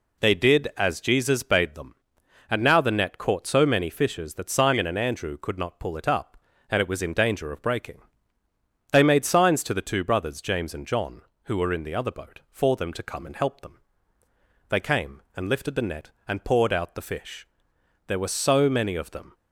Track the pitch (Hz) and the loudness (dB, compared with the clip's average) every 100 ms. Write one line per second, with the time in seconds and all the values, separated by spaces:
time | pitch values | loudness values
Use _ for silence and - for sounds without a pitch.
0 | _ _ 110 95 123 147 139 - 98 80 | _ _ 2 4 4 4 2 -2 -2 -2
1 | - 131 127 131 - 95 85 78 67 _ | 0 0 2 -2 2 2 2 -6 -18 _
2 | _ _ _ _ _ 110 127 165 127 107 | _ _ _ _ _ 0 4 4 4 0
3 | 92 - - 92 - 135 147 107 85 - | -2 -2 -2 -2 0 2 4 2 -2 -2
4 | 143 - 80 - 92 - 135 123 87 92 | -2 -2 -10 -10 -4 2 4 2 0 -2
5 | 123 113 80 71 - 92 87 _ 95 80 | -2 -4 -8 -8 -8 -6 -8 _ -8 -4
6 | 143 123 - - _ _ _ 104 92 92 | -2 -2 -4 -20 _ _ _ 0 0 -2
7 | 87 82 113 104 76 73 117 120 - - | -2 0 0 0 -6 -6 -4 -4 -6 -20
8 | _ _ _ _ _ _ _ _ _ 139 | _ _ _ _ _ _ _ _ _ 6
9 | 147 147 - 175 180 151 - 95 - 101 | 6 4 4 4 4 4 0 -4 -2 -4
10 | 90 113 80 73 - 92 82 76 71 120 | 0 0 -2 -10 -4 -4 -4 -8 -4 -4
11 | 76 62 _ _ - 101 90 87 78 101 | -4 -12 _ _ -6 -2 0 -2 -4 -6
12 | 123 - - - _ - 135 127 85 82 | -6 -10 -18 -20 _ -2 0 0 -4 -6
13 | - 73 - - 139 _ - _ _ _ | -10 -12 -12 -6 -6 _ -20 _ _ _
14 | _ _ _ _ _ _ _ 101 - 135 | _ _ _ _ _ _ _ -2 0 -2
15 | 73 - _ - 95 135 - 135 107 78 | -2 -14 _ -8 -2 -2 -2 -4 -6 -8
16 | - _ - 101 - 123 113 92 85 - | -14 _ -10 -8 0 2 2 0 -4 -10
17 | - 82 - - - _ _ _ _ _ | -10 -10 -10 -20 -20 _ _ _ _ _
18 | - 95 92 - - 139 143 127 104 87 | -6 -4 -2 -2 2 4 4 2 -2 -4
19 | 78 80 78 _ _ | -8 -12 -16 _ _